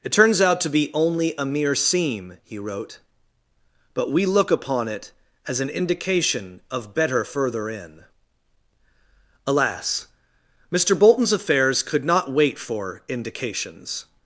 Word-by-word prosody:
"It -, -, -7 dB
turns 215 Hz, -1 st, +6 dB
out 180 Hz, -2 st, +4 dB
to 160 Hz, -, 0 dB
be 150 Hz, -1 st, +1 dB
only 165 Hz, +1 st, +1 dB
a 140 Hz, -, -3 dB
mere 140 Hz, +1 st, -1 dB
seam," 120 Hz, -, 0 dB
he 110 Hz, -, -13 dB
wrote, 100 Hz, -1 st, -9 dB, 1.0 s
"but -, -, -3 dB
we 195 Hz, -, +2 dB
look 195 Hz, +1 st, +2 dB
upon 125 Hz, -4 st, -1 dB
it 110 Hz, -, -9 dB, 0.3 s
as 130 Hz, -, -3 dB
an 135 Hz, 0 st, -2 dB
indication 175 Hz, -, -1 dB
of 115 Hz, -6 st, -7 dB
better 160 Hz, -6 st, +1 dB
further 120 Hz, -6 st, -3 dB
in." 85 Hz, -8 st, -13 dB, 1.4 s
Alas! -, -, 0 dB, 0.6 s
Mister 180 Hz, +2 st, +4 dB
Bolton's 225 Hz, +2 st, +6 dB
affairs 135 Hz, -10 st, +2 dB
could 150 Hz, -3 st, -2 dB
not 170 Hz, -2 st, +1 dB
wait 145 Hz, -1 st, +2 dB
for 95 Hz, -4 st, -8 dB
"indications." 120 Hz, -3 st, -6 dB
145 Hz, 135 wpm, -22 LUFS, 115-180 Hz, 1.4 s, turns